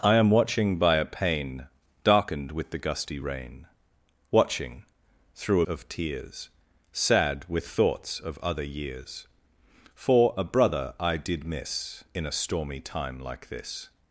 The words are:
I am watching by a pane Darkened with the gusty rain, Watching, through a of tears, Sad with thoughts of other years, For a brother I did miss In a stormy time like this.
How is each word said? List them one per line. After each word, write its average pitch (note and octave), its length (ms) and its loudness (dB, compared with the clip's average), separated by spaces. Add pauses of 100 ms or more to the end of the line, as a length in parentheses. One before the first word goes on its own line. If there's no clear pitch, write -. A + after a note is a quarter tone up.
I G#2+ 120 6
am A2 160 6
watching G#2 460 4
by E2+ 200 4
a D#2 80 2
pane C#2 600 -4 (360)
Darkened E2+ 480 4
with D#2 200 -6
the D#2+ 80 -6
gusty D2 400 -6
rain, C2+ 500 -8 (640)
Watching, - 540 2 (500)
through F#2+ 260 2
a D#2+ 60 2
of D#2+ 240 -8
tears, - 580 -8 (460)
Sad D2+ 540 2
with E2+ 200 -2
thoughts - 500 0
of - 200 -8
other E2 240 -4
years, C#2 640 -10 (680)
For A#2+ 440 4
a F#2+ 60 -2
brother E2 540 2
I E2+ 200 -2
did D#2+ 280 -4
miss - 560 -8 (120)
In - 100 -4
a G2+ 80 -6
stormy C#2+ 480 -4
time C2+ 400 -8
like B1+ 300 -12
this. - 400 -12 (200)